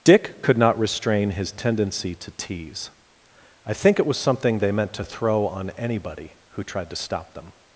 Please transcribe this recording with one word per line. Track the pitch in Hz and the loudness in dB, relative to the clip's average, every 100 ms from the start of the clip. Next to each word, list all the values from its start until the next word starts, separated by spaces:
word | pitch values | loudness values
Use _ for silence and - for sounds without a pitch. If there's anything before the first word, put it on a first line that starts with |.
Dick | - 202 - - | 8 6 6 -2
could | - 117 | 2 4
not | 117 113 | 4 4
restrain | 107 - 117 107 101 | -2 -2 0 2 2
his | 92 95 | -2 -6
tendency | - 120 110 101 - 92 | -2 -2 0 -2 -2 -6
to | 85 - | -8 -12
tease. | - - 90 80 98 - _ _ _ _ _ - _ | -14 -10 -10 -10 -14 -16 _ _ _ _ _ -20 _
"I | - | -6
think | 107 196 202 | 4 4 4
it | 147 | 0
was | 135 | 0
something | - 123 123 110 | 0 2 2 2
they | 101 | 2
meant | 104 104 | 0 -2
to | - | -6
throw | 98 - 113 107 101 | -10 -4 0 2 0
on | 95 95 | -4 -8
anybody | - 120 110 85 76 80 - _ | -6 -4 -4 -6 -12 -14 -18 _
who | - | -10
tried | 131 101 82 | -8 -8 -8
to | 90 | -10
stop | - 90 82 | -6 -8 -8
them." | 82 82 - _ | -18 -18 -20 _